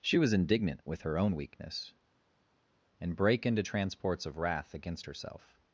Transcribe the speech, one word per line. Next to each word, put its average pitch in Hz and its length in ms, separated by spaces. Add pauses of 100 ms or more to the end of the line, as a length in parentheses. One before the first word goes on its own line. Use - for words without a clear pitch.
She - 140
was 113 160
indignant 98 500
with 80 200
her 78 160
own 98 180
weakness, - 580 (1080)
and 85 160
brake 113 300
into 110 160
transports 95 640
of 73 100
wrath 82 380
against 82 320
herself. - 560 (140)